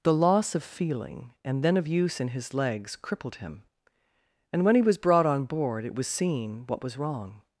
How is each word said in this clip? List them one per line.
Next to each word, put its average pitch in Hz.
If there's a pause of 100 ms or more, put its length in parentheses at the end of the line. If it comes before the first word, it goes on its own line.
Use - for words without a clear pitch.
The 160
loss 180
of 156
feeling 131 (100)
and 135
then 175
of 165
use 175
in 127
his 127
legs 113
crippled -
him, 90 (880)
and 180
when 214
he 247
was 214
brought 170
on 139
board 123
it -
was 123
seen 123
what 123
was 123
wrong. 110 (160)